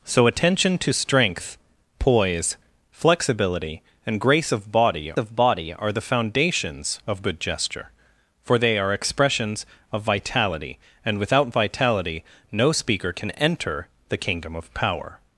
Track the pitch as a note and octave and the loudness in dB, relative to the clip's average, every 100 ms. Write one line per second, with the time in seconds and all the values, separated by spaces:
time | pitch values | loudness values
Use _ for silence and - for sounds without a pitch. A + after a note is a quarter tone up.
0 | - - A#2+ - E3+ F#3 F#3+ F3+ - - | 0 4 4 4 2 2 2 2 0 -2
1 | - C3+ G#2+ E2+ - - _ _ _ _ | 2 2 2 0 -12 -16 _ _ _ _
2 | C3+ A#2+ F#2+ E2+ - - _ _ _ - | 4 4 4 0 -4 -6 _ _ _ 0
3 | D3+ F3 - A2 F#2+ F2 D#2+ D#2 _ _ | 2 4 0 0 0 0 -6 -10 _ _
4 | - G#2+ A2+ D3+ D3+ A#2+ G#2 A2+ A#2 E2 | -4 0 4 2 2 -4 0 2 2 0
5 | D2+ - A2 A2+ B2 F2+ D#2+ F2 G#2+ G#2 | -4 -6 -4 2 2 2 -4 -4 -4 -4
6 | - B2 A2+ C3 E3+ - F2+ - - - | -2 -2 0 0 0 -2 -6 -8 -8 -8
7 | - F#2+ G2 E2 - D#2+ - - - _ | -6 -4 -4 -4 -6 -4 -6 -8 -14 _
8 | _ _ _ _ - A#2+ A#2 G#2+ G2 G2+ | _ _ _ _ 0 2 4 2 0 -2
9 | - - C#3 - A2 G#2 - - _ G#2+ | -4 0 0 2 -4 -6 -10 -20 _ -4
10 | G#2+ G2+ - B2+ G#2 D#2 D2 - _ _ | 0 -2 0 0 0 -2 -8 -14 _ _
11 | A2+ G#2 G2+ C3+ C#3 A#2 G#2 - B2+ G#2 | -4 -2 2 2 2 0 -2 0 0 2
12 | F2 D#2+ _ - _ G#2 C3+ D#3+ - G2+ | -2 -8 _ -20 _ 0 2 2 0 -2
13 | F2+ - G#2 - D3+ E3+ - D2+ - _ | -2 -6 -8 -2 -2 0 -4 -6 -8 _
14 | _ G#2 - E2+ E2 E2 - - A2 D#2+ | _ -4 -2 -4 -6 -10 -10 -4 -2 -2
15 | - - _ | -8 -16 _